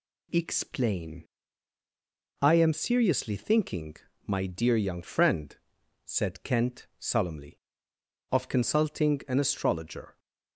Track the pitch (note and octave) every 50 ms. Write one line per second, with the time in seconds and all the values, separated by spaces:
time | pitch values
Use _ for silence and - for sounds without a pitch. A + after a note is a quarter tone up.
0 | _ _ _ _ _ _ - E3+ E3+ - - - - _ - - B2+ A2+ G2+ F2
1 | E2 D#2+ D#2+ E2 - _ _ _ _ _ _ _ _ _ _ _ _ _ _ _
2 | _ _ _ _ _ _ _ _ C#3 D3 E3+ E3 E3 D#3+ D#3 - - - A#3+ B3
3 | A#3 G3+ D3 - - - G2+ G2 - - A3 A#3 - - - F2 D#2+ D#2 D#2 -
4 | _ _ _ _ _ - G2+ F#2+ F#2+ F#2+ F2+ F#2 A#2 B2 A#2 A2 G2+ F#2+ F2 F2
5 | - - - - F3 D#3+ G#2 D#2 D2+ D2 - _ _ _ _ _ _ _ _ _
6 | _ - - - A2 F#2+ - - _ - C3 A#2 A#2+ B2 B2 - - _ _ _
7 | - - - A#2 F#2+ F2 D#2+ D2+ C#2 - - _ _ _ _ _ _ _ _ _
8 | _ _ _ _ _ _ - B2+ - _ - B2+ A#2 - - D3+ D#3 D3+ _ -
9 | D3+ D3+ D3 C#3+ - - B2+ C3+ C#3 - - - - C3+ G2 D#2+ D#2+ D#2 - C#2
10 | C#2 - _ _ _ _ _ _ _ _ _